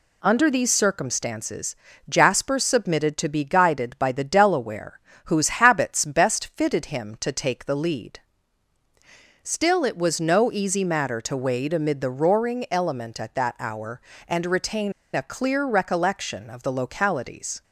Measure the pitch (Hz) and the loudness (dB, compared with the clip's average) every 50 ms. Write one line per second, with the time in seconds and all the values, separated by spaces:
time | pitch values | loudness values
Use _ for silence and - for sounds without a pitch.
0 | _ _ _ _ - 185 220 247 311 311 254 254 247 - - - 214 196 - - | _ _ _ _ 0 2 4 4 4 2 2 2 0 0 2 2 2 0 0 -2
1 | 143 127 - - - 117 113 110 - - 104 - - - - _ _ - - - | -6 -6 -4 -4 -4 -6 -6 -6 -10 -10 -10 -8 -8 -10 -10 _ _ -20 -20 -20
2 | _ - - 170 151 170 196 - - - 269 262 - - - 240 202 185 165 151 | _ 0 6 8 8 8 6 2 -2 0 -2 0 0 2 2 2 2 2 0 0
3 | 151 151 151 - - 156 147 151 147 139 - 185 180 170 151 135 120 120 - _ | 0 0 -2 -2 -6 -2 -2 -4 -2 2 4 6 6 6 4 0 -4 -8 -4 _
4 | 135 131 127 139 139 139 - 196 208 208 175 135 117 110 110 98 95 95 - - | -2 -2 0 -2 -4 2 6 6 6 6 4 0 -2 -4 -8 -10 -10 -14 -18 -20
5 | _ _ - - _ - 165 156 151 - - - 226 247 233 170 120 - - - | _ _ -20 -20 _ 0 0 0 0 0 2 6 6 6 6 6 0 -2 -2 -4
6 | - 151 139 165 175 214 - - - - _ - 302 - - 175 - - 151 127 | -4 0 4 4 4 4 2 -4 -8 -10 _ -2 -2 0 0 -2 -4 -4 -8 -8
7 | 110 104 117 - - 147 139 - - 139 120 _ - - 143 143 156 175 156 120 | -8 -8 -10 -6 -6 -6 -6 -2 -2 -2 -4 _ -4 -4 -4 -2 -2 -2 -4 -4
8 | - - - - _ _ _ _ _ _ _ _ _ _ _ _ _ _ _ _ | -8 -14 -18 -20 _ _ _ _ _ _ _ _ _ _ _ _ _ _ _ _
9 | _ - - - _ _ _ _ _ - - - 302 330 370 370 302 220 - 170 | _ -20 -20 -20 _ _ _ _ _ -10 -4 0 2 2 2 2 2 -2 0 0
10 | 170 170 156 - 165 160 170 202 233 233 - 208 196 196 180 202 190 175 165 151 | 0 0 0 0 2 4 4 4 4 2 0 -2 -2 -2 -2 -2 0 0 0 0
11 | 139 127 120 113 - - 143 131 127 135 123 123 131 151 175 165 151 151 147 135 | 0 -2 -4 -6 -4 -6 -6 -2 -2 -2 -2 -2 -2 -2 -2 0 0 -2 -2 -2
12 | 139 127 127 135 156 170 202 220 233 240 240 247 240 - 175 180 180 170 139 123 | -4 -6 -2 2 2 4 4 2 0 -2 -4 -6 -6 -2 -2 -2 -2 -2 -4 -6
13 | 117 113 113 - 110 110 _ - 127 120 - - 127 117 110 110 107 110 117 - | -8 -10 -8 -10 -10 -6 _ -2 -2 -2 -2 -4 -8 -8 -6 -8 -10 -10 -12 -14
14 | _ - - - - - 165 170 170 175 180 180 - - - 220 208 202 190 _ | _ -20 -20 -20 -8 -4 -4 -4 0 0 -2 -2 -2 -2 -4 -4 -4 -4 -6 _
15 | _ _ - 143 - - - - 254 262 269 277 285 269 220 190 180 - 185 170 | _ _ -4 -4 -4 -6 -6 -4 -2 0 0 0 0 2 2 0 2 2 -2 0
16 | 175 190 196 - - - - 98 107 117 113 123 - 143 131 131 127 - - - | 0 0 -2 -2 -8 -10 -10 -10 -12 -14 -16 -6 -6 -4 -2 -2 -4 -6 -2 -2
17 | 196 202 180 131 113 - - - - - - - _ _ | 0 0 0 -2 -4 -8 -14 -12 -12 -12 -12 -12 _ _